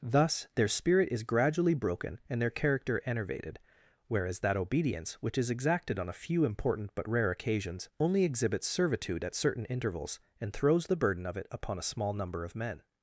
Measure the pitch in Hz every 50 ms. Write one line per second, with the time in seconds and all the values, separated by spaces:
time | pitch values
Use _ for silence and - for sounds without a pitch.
0 | - 123 113 139 156 160 - - - - _ - 110 101 - - - 170 180 190
1 | 185 - 123 110 113 - 117 117 127 151 156 175 175 175 165 131 110 92 87 -
2 | - - 82 - _ - 135 117 123 117 - - - 147 139 131 - - 120 -
3 | - 131 117 117 104 87 67 - - 80 - - - _ _ _ _ _ _ _
4 | _ _ 117 101 92 92 90 - - 101 98 98 90 90 127 160 170 131 - 80
5 | - - - - - 147 - 135 120 120 120 120 131 151 170 175 - - 104 95
6 | 90 90 87 - - - 165 170 156 120 104 - - 131 95 104 104 101 _ -
7 | - 107 113 120 110 95 - - - 117 110 104 98 90 87 92 - - _ _
8 | 151 170 190 196 185 165 131 113 123 104 101 - - - - - 180 165 127 -
9 | - - 87 85 87 90 - - - 147 - 117 107 - 123 123 120 110 85 82
10 | - - - - _ _ _ _ 113 104 - - - 143 160 175 165 - 185 165
11 | 131 101 95 87 90 92 90 101 - - - - - - 101 87 - - - -
12 | 104 101 101 101 98 90 87 85 85 85 - 110 113 117 87 78 _ _ _ _